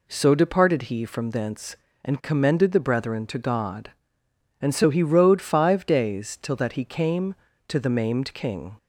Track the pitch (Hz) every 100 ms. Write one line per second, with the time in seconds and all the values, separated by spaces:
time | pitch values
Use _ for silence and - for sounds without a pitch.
0 | _ - 147 147 165 185 185 156 117 117
1 | 113 - 117 113 107 107 - - _ _
2 | - 143 - 151 139 165 190 185 131 117
3 | 113 113 110 127 127 120 104 101 - _
4 | _ _ _ _ _ _ 143 135 160 147
5 | 160 165 185 190 - 156 165 190 - 143
6 | 110 98 107 - - 131 120 - 123 -
7 | 160 170 190 190 _ _ - 147 127 120
8 | 113 120 - - 131 92 78 107